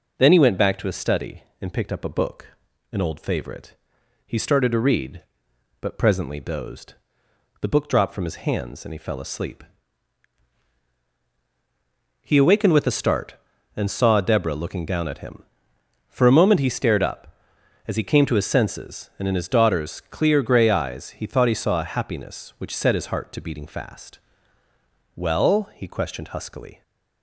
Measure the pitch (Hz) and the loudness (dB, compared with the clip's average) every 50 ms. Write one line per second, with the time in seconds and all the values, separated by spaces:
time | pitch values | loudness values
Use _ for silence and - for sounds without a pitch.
0 | _ _ _ _ 127 147 180 175 147 120 98 95 104 98 95 - - 98 87 - | _ _ _ _ 6 6 8 8 6 6 4 4 2 2 0 -2 -4 -6 -6 -4
1 | - - 104 85 71 58 - - _ _ _ _ 98 90 - 123 104 - 98 82 | -2 -2 -2 -2 -2 -8 -12 -18 _ _ _ _ -10 -6 -4 -4 -4 -4 -6 -6
2 | - 80 - - 92 - - - - - _ _ _ _ _ _ _ _ - 104 | -6 -6 -2 -2 -4 -4 -4 -14 -20 -20 _ _ _ _ _ _ _ _ -4 -2
3 | 90 82 76 - - - 92 80 - 67 50 - - - _ _ _ _ _ _ | -2 -2 -4 -6 -4 -4 -4 -4 -4 -8 -12 -12 -14 -20 _ _ _ _ _ _
4 | _ _ _ _ _ _ - 113 - - 147 139 127 120 113 113 117 139 123 78 | _ _ _ _ _ _ -6 -6 0 0 2 2 2 2 0 2 2 2 0 0
5 | 65 67 80 87 _ _ _ _ _ _ _ _ _ _ _ _ - 98 - - | -2 -8 -12 -18 _ _ _ _ _ _ _ _ _ _ _ _ -8 -8 -4 2
6 | - 110 95 92 82 67 73 73 69 82 80 71 62 55 60 64 - - - _ | 2 2 2 2 -2 -6 -6 -8 -6 -6 -6 -6 -6 -10 -12 -16 -18 -20 -20 _
7 | _ _ _ _ _ _ _ _ _ _ _ _ - 110 - 147 143 - - 113 | _ _ _ _ _ _ _ _ _ _ _ _ -4 0 0 0 0 2 2 2
8 | 98 - - 104 90 82 - - - 151 127 90 65 58 60 - - - 80 76 | 2 2 -2 -4 -4 -4 -6 -6 -4 -4 -2 -2 -4 -8 -12 -12 -10 -10 -10 -8
9 | - - 73 65 69 - - - 98 71 55 _ - _ _ _ _ _ _ _ | -6 -8 -8 -6 -8 -12 -8 -6 -8 -8 -8 _ -20 _ _ _ _ _ _ _
10 | _ _ _ _ _ _ _ _ _ _ _ _ _ _ _ _ _ _ _ _ | _ _ _ _ _ _ _ _ _ _ _ _ _ _ _ _ _ _ _ _
11 | _ _ _ _ _ _ _ _ _ _ _ _ _ _ _ _ _ _ _ _ | _ _ _ _ _ _ _ _ _ _ _ _ _ _ _ _ _ _ _ _
12 | _ _ _ _ _ - 151 139 139 156 202 214 - 190 156 151 - 127 - - | _ _ _ _ _ 2 4 4 6 6 4 6 4 4 4 4 2 2 -4 0
13 | - 113 82 60 - - - _ _ _ _ _ _ _ _ 107 101 98 - - | 0 0 0 0 -2 -10 -20 _ _ _ _ _ _ _ _ -4 -4 -4 -2 2
14 | 123 117 110 104 92 113 110 101 82 82 73 76 80 85 - 90 82 80 92 87 | 2 4 4 4 2 2 0 0 0 -2 -4 -4 -6 -6 -4 -6 -4 -4 -4 -4
15 | 85 76 67 - - - - - - _ _ _ _ _ _ _ _ _ _ _ | -4 -4 -6 -8 -12 -14 -14 -16 -20 _ _ _ _ _ _ _ _ _ _ _
16 | _ _ _ - 127 123 131 151 185 208 208 165 139 127 - - - 117 107 101 | _ _ _ 4 4 6 8 8 6 6 4 2 2 -2 -2 0 2 2 4 4
17 | 92 65 - - - - _ _ _ _ _ _ _ _ _ _ _ - 98 110 | 2 0 -2 -8 -18 -20 _ _ _ _ _ _ _ _ _ _ _ -6 -4 -4
18 | 101 - - 147 143 - 123 104 92 - - 135 110 98 - - 55 - - - | -2 2 4 4 4 4 2 0 0 2 2 2 2 2 -2 -8 -12 -14 -16 -18
19 | - _ _ - 98 98 95 90 87 - - 117 113 110 98 82 78 76 - - | -20 _ _ -6 -2 -2 0 -2 -2 0 2 4 4 4 2 0 -4 -6 -10 -14
20 | _ _ - - 156 156 151 143 123 117 127 117 113 110 101 85 69 65 64 65 | _ _ -6 -2 0 2 2 0 2 2 4 4 4 4 2 0 -2 -4 -8 -12
21 | - - - _ 107 - - 131 123 120 113 - - 110 92 82 80 87 - 120 | -14 -18 -12 _ -12 -2 0 2 2 2 0 -2 -2 0 0 0 -2 -4 -6 -6
22 | 113 - 90 71 58 50 - - - - _ _ 92 87 - - - 131 107 87 | -6 -6 -8 -10 -10 -14 -16 -18 -18 -20 _ _ -10 -10 -8 -2 0 0 0 0
23 | - - - 80 - _ - - 80 85 76 71 73 - - - 55 - - - | -2 -4 -6 -6 -6 _ -12 -10 -8 -8 -8 -8 -10 -10 -10 -10 -10 -10 -16 -20
24 | - - - _ _ _ _ _ _ _ _ _ _ _ _ _ _ _ _ _ | -20 -20 -20 _ _ _ _ _ _ _ _ _ _ _ _ _ _ _ _ _
25 | _ _ _ - 87 82 80 85 113 151 196 214 202 - - - 98 87 - - | _ _ _ -6 -4 -2 0 2 2 2 2 0 -2 -6 -12 -12 -12 -8 -4 -6
26 | 87 - - - 78 - - 78 - - - 67 57 50 - _ _ _ _ _ | -6 -6 -6 -12 -12 -10 -10 -10 -10 -10 -14 -16 -16 -16 -20 _ _ _ _ _
27 | _ _ _ _ | _ _ _ _